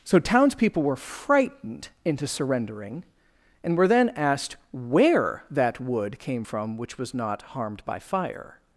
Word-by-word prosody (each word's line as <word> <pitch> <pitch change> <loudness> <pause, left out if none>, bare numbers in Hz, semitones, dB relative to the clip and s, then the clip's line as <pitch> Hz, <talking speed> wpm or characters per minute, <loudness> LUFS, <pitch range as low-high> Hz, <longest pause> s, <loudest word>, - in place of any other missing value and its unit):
So 185 - +6
townspeople 230 - +4
were 140 -1 +1
frightened 270 - -1
into 145 -4 -2
surrendering, 120 - -4 0.6
and 170 0 0
were 185 +1 +6
then 240 +3 +6
asked 140 -1 0 0.2
where 255 - +3
that 130 -5 +1
wood 120 -5 -4
came 125 -4 -5
from 110 0 -6
which 120 +2 -10
was 125 -1 -7
not 110 -5 -4
harmed 105 -2 -8
by - - -6
fire. - - -6
140 Hz, 145 wpm, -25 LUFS, 115-185 Hz, 0.6 s, So